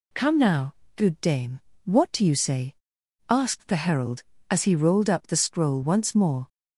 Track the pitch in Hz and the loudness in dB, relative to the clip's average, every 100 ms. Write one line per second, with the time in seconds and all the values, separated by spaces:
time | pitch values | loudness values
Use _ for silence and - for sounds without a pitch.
0 | _ - 277 311 226 151 135 - - - | _ -4 0 2 2 0 -4 -10 -20 -2
1 | 208 160 175 139 123 131 - - - 214 | -2 0 -2 -2 -4 -10 -16 -12 0 0
2 | 349 - 190 139 - 131 131 _ _ _ | 0 0 0 0 -2 -4 -6 _ _ _
3 | _ _ - 254 254 - - 170 170 147 | _ _ -2 -2 -2 -6 -4 -2 0 0
4 | 120 120 - - _ 180 202 165 160 196 | -2 -8 -14 -20 _ -2 0 2 2 2
5 | 214 170 - 160 - - 151 135 135 202 | 2 -2 -2 -4 -2 -2 -2 0 0 -2
6 | 214 214 180 131 131 _ _ | 0 0 2 0 -8 _ _